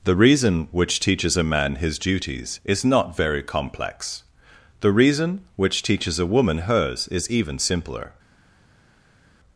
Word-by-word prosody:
The 90 -2 +2
reason 110 - +5
which 90 0 +1
teaches 95 -3 +1
a 90 - +2
man 75 -3 0
his 80 0 -4
duties 95 -9 -4
is 100 +1 0
not 130 -10 +2
very 75 -2 -1
complex; - - -7 0.6
the 105 - +3
reason 145 - +3 0.2
which 95 -1 0
teaches 95 -5 -1
a 90 - 0
woman 90 - +2
hers 85 - -1
is 90 +1 -3
even 110 - -2
simpler. 90 -3 -3
90 Hz, 140 wpm, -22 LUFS, 80-110 Hz, 0.6 s, reason